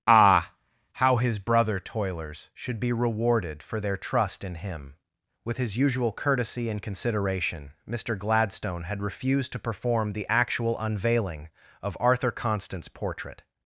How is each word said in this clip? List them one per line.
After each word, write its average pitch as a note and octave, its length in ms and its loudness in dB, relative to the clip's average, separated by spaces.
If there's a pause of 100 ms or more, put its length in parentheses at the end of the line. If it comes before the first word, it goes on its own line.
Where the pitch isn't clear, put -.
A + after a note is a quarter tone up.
Ah, G2+ 460 8 (400)
how C3 240 2
his A#2 200 2
brother G#2+ 420 2
toilers E2+ 760 -6
should A#2 240 -6
be B2 120 0
rewarded A2+ 680 0
for - 180 -6
their G2 180 -2
trust - 460 -2
in F#2 120 -6
him! D#2+ 400 -8 (500)
With A#2 120 -4
his A2+ 200 -2
usual B2 340 2
courtesy B2 580 -2
and G#2+ 120 -4
consideration, F#2+ 920 -2 (120)
Mister A2+ 300 -4
Gladstone G2+ 680 0
had G2 200 -4
refused C3 480 -2
to A2+ 80 -6
perform A2 540 -2
the G#2 140 -6
actual A#2 520 0
unveiling G#2 720 -2 (340)
of G2 160 -6
Arthur B2 320 2
Constant's G#2 560 -4
portrait. - 560 -8 (220)